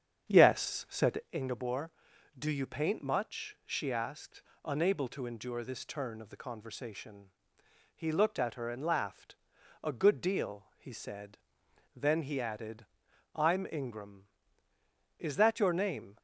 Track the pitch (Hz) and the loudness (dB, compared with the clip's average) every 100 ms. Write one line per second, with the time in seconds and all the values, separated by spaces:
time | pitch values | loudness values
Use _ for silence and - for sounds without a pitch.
0 | _ _ - 190 123 98 - - - - | _ _ 6 10 10 8 -6 -8 -10 2
1 | 127 - - 160 131 117 123 127 160 _ | 2 2 -6 -4 -2 -2 -2 -2 -4 _
2 | _ - - 127 147 143 131 123 160 220 | _ -20 -20 -4 -2 -2 -4 0 0 0
3 | 135 156 220 - - - - - 143 117 | 0 -2 -2 -10 -12 -14 -8 -4 -2 -2
4 | 117 151 - - _ _ - 143 180 165 | -4 -8 -18 -20 _ _ -4 0 2 2
5 | 127 - 123 117 123 120 120 127 - - | -2 -4 -6 -6 -6 -6 -6 -8 -8 -6
6 | 127 110 107 - 131 113 110 - 120 101 | -6 -6 -12 -10 -10 -8 -10 -10 -10 -10
7 | 117 101 98 _ _ _ _ _ _ _ | -14 -16 -20 _ _ _ _ _ _ _
8 | 165 156 214 - 120 123 117 123 156 156 | -2 2 2 2 -2 -2 -4 -4 0 0
9 | 101 - - - _ _ - - 147 120 | -2 -6 -20 -20 _ _ -20 -6 -6 4
10 | 196 139 180 190 104 104 - _ 139 117 | 4 4 0 0 -2 -6 -14 _ -12 -10
11 | - 101 104 101 _ _ _ _ _ 127 | -10 -10 -10 -16 _ _ _ _ _ -2
12 | 143 165 139 139 120 107 110 107 - _ | 2 2 0 -2 -2 -4 -8 -10 -16 _
13 | _ _ _ - 156 185 190 156 131 107 | _ _ _ 0 2 2 -2 -4 -4 -6
14 | 101 98 95 _ _ _ _ _ _ _ | -10 -14 -20 _ _ _ _ _ _ _
15 | _ _ 160 139 220 - 196 170 202 127 | _ _ -6 4 4 6 2 4 0 -2
16 | 101 104 | -8 -16